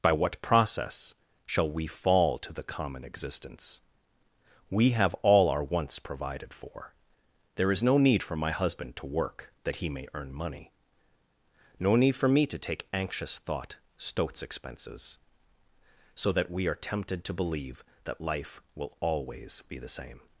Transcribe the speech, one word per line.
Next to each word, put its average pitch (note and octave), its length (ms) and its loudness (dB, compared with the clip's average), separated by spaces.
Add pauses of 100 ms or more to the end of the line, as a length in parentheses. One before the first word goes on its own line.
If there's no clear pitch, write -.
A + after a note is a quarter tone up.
By E2 120 6
what - 280 0
process - 720 2 (320)
shall E2 240 0
we D#2+ 160 -2
fall E2+ 540 4
to - 120 -10
the D#2 120 -8
common C#2 400 -8
existence? - 800 -6 (880)
We A2+ 220 6
have G#2 300 2
all G2+ 280 8
our D2 140 0
wants D2+ 360 -2
provided C#2 540 -8
for; - 420 -16 (600)
there F#2+ 160 4
is F#2+ 120 2
no C3 160 6
need C3 240 6
for - 120 -6
my D#2 140 0
husband D#2+ 460 -2
to - 100 -10
work C#2+ 480 -4 (100)
that - 120 -4
he E2+ 140 -4
may C2+ 260 -8
earn C#2 180 -8
money, D#2+ 400 -8 (1040)
no G2 160 6
need C3 200 6
for - 120 0
me C#3+ 200 4
to - 100 -6
take - 340 -6
anxious F#2+ 460 -4
thought - 400 -6 (180)
stoats - 460 -4
expenses; - 760 -10 (960)
so - 160 0
that F2 180 0
we F2+ 160 -2
are D#2 240 -2
tempted F#2+ 340 -4
to G2 100 -6
believe D#2 500 -4 (220)
that - 140 -8
life D#2 400 -6 (140)
will D2 280 -10
always C2 680 -4
be C2+ 80 -10
the B1 180 -2
same. B1 260 -12 (180)